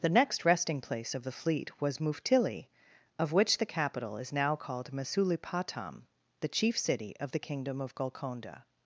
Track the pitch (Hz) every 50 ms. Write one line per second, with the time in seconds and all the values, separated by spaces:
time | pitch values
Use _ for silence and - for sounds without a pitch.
0 | - 165 165 226 277 277 - - - 170 175 165 - - 151 135 - - 131 113
1 | 113 - - 131 120 131 123 - - 165 160 147 - - - - 143 143 135 -
2 | 156 151 147 - _ - 262 262 214 131 104 - 165 _ _ _ _ - - -
3 | _ _ _ - 165 147 156 185 214 - - - 220 - - 165 151 139 - 131
4 | 120 107 107 104 127 - 147 143 139 143 151 147 - - 127 123 127 - 131 135
5 | 135 - - 196 196 180 170 160 - - - 175 180 - - 123 101 82 65 60
6 | - _ _ _ _ _ _ _ - 147 - - 220 226 233 - - - 139 104
7 | 110 101 - - - 131 - 151 - - 147 139 131 139 131 135 135 127 - -
8 | 135 131 _ - 147 131 123 120 107 95 73 67 - _ _ _ _